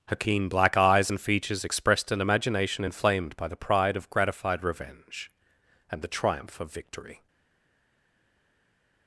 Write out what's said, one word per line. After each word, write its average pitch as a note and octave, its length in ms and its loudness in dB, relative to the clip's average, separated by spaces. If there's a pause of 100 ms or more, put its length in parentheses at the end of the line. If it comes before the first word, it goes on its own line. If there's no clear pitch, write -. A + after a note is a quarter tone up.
Her - 80 -2
keen G2+ 340 -2
black F#2 280 4
eyes G2 340 6
and G2+ 100 -2
features G2+ 460 -2
expressed - 480 0
an G2+ 100 0
imagination G2+ 640 0
inflamed F#2 520 0
by E2 120 -6
the E2 80 -8
pride G2 400 2
of F#2 140 -8
gratified F#2+ 540 -2
revenge, - 680 -8 (580)
and D#2 120 -8
the - 60 -10
triumph - 520 -4
of D#2+ 120 -8
victory. - 500 -14 (1900)